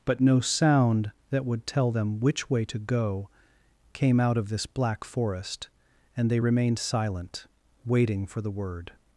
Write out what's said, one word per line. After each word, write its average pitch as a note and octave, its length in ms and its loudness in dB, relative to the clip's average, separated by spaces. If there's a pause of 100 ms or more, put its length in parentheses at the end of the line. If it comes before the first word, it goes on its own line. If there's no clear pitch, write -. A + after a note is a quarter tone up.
But B2 140 0
no C3 200 6
sound A#2+ 720 4 (180)
that C3+ 160 -2
would A#2 220 -4
tell B2+ 240 0
them G#2+ 300 -2
which C3 300 0
way A#2 160 0
to - 140 -8
go G#2+ 500 -2 (640)
came B2+ 260 2
out A#2+ 180 2
of G#2 120 -2
this G#2+ 160 -4
black A#2 380 -4
forest, G2 640 -6 (480)
and A#2 140 0
they A#2 100 2
remained A#2+ 420 2
silent, G2+ 680 -4 (400)
waiting A2+ 400 2
for A2 160 -8
the G#2 100 -6
word. F#2 400 -8 (240)